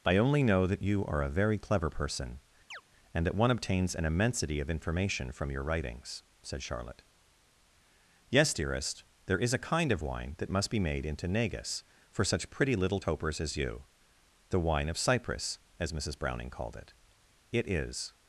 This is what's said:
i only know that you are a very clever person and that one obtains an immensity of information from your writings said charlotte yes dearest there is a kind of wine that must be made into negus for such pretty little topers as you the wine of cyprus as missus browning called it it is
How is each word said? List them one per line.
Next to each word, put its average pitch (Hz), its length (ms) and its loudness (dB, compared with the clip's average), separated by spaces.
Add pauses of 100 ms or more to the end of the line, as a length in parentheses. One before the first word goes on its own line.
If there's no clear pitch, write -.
i 92 120 6
only 139 260 6
know 95 240 6
that 95 140 0
you 98 240 2
are 73 160 0
a 69 80 0
very 101 300 2
clever 82 320 2
person 65 480 -4 (760)
and 82 100 2
that 85 80 2
one 113 160 4
obtains 92 460 0
an 82 100 -2
immensity 80 540 0
of 71 100 -4
information 82 640 -2
from 71 180 -6
your 67 140 -4
writings 69 580 -6 (220)
said - 180 -8
charlotte 60 400 -10 (1300)
yes 147 240 6
dearest 67 500 -4 (220)
there - 140 4
is 120 140 2
a - 140 -4
kind 160 240 2
of 80 120 2
wine 64 360 -6
that - 120 -6
must 95 200 0
be 113 100 0
made 73 260 0
into 76 220 -4
negus 101 560 -4 (280)
for 101 140 0
such - 240 -2
pretty 135 260 2
little 92 240 2
topers 80 420 -2
as 76 160 -4
you 65 300 -4 (640)
the 95 100 2
wine 78 300 2
of 85 80 -4
cyprus - 600 -2 (200)
as 82 140 -4
missus 78 220 -6
browning 62 360 -6
called 58 260 -10
it - 180 -18 (560)
it 117 160 -2
is 69 480 -4 (140)